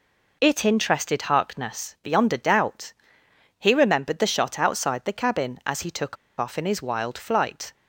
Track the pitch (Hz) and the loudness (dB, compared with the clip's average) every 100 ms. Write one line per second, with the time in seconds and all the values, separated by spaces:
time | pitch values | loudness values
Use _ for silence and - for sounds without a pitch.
0 | _ _ _ _ 302 285 214 220 - 156 | _ _ _ _ 2 4 2 2 2 -2
1 | - 147 - 143 - - 117 - - _ | 0 -4 2 2 2 -6 -8 -8 -14 _
2 | - 165 233 135 156 208 131 - - _ | 0 2 2 0 2 2 2 -4 -20 _
3 | _ _ _ _ _ _ 196 262 247 143 | _ _ _ _ _ _ 2 4 4 4
4 | 139 156 - - 117 - 156 - 147 127 | 0 -2 0 0 -2 0 -2 0 -2 -2
5 | - - 247 233 127 127 - 139 175 - | -6 -2 -2 -2 -4 -6 -8 -6 -8 -6
6 | 143 - _ - 120 - 170 208 127 113 | -6 -8 _ -6 -4 -4 -4 -4 -4 -4
7 | 117 - - 226 131 - - _ | -4 -8 -2 0 0 -4 -16 _